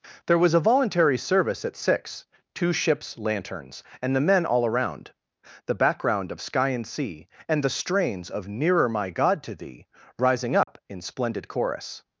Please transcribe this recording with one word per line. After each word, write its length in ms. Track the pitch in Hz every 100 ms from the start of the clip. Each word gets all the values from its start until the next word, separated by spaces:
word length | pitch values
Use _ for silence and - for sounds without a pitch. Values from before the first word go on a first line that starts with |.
| - -
There 140 | - 170
was 160 | 175
a 40 | 165
voluntary 600 | 170 262 240 175 156 127
service 440 | - 190 123 98
at 120 | 104
six; 500 | - - 143 - - _ _ _
two 180 | - 175
ships' 460 | 170 - 143 - -
lanterns 640 | 107 107 92 87 65 - - -
and 140 | 131
the 120 | 131 156
men 200 | 196 170
all 180 | 123
around, 480 | 117 120 110 69 - _ _ _ - - -
the 80 |
background 560 | 110 135 165 131 104 92
of 100 | 87
sky 280 | - 131 135
and 180 | 123 113
sea, 400 | - 123 82 - - -
and 160 | 156
the 60 | 135
strains 640 | - - 190 156 92 87
of 160 | 104 95
"Nearer 420 | 104 156 180 123
my 220 | 110 95
God 320 | 90 151 190
to 100 | -
Thee" 320 | 87 80 64 - _ - -
rising 380 | 127 127 120
up 240 | 175 - - _
in 120 | 95
splendid 460 | - - 120 101 -
chorus. 540 | 127 104 62 - - _ _